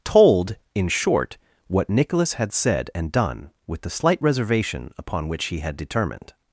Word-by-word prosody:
Told, 110 - +6 0.2
in 100 -4 -1
short, 85 - +1 0.3
what 95 +1 0
Nicholas 155 - +2
had 110 -4 -3
said - - +1
and 80 -2 -5
done, - - -2 0.2
with 80 0 -8
the 85 - -8
slight 165 - +2
reservation 115 - 0
upon 75 - -6
which 80 0 -3
he 85 - -5
had 80 -1 -6
determined. - - -5
100 Hz, 165 wpm, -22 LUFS, -, 0.3 s, Told